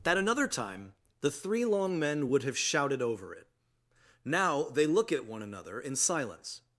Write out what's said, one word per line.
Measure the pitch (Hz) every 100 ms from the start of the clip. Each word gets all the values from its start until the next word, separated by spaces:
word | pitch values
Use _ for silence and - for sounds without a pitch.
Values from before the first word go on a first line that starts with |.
At | 165 185
another | 196 254 277
time | - 107 95 98 - _ _
the | 143
three | - 190 226
long | 240 202 190 175
men | 147 147 131
would | 139
have | 135 120
shouted | - 156 139 135
over | 120 107 92
it. | 85 - _ _ _ _ _ - _
Now | 127 170 185 143
they | - 135 151
look | 180 226
at | 147 110
one | 110
another | 104 98 85 107
in | 127 135
silence. | - 165 117 80 - - _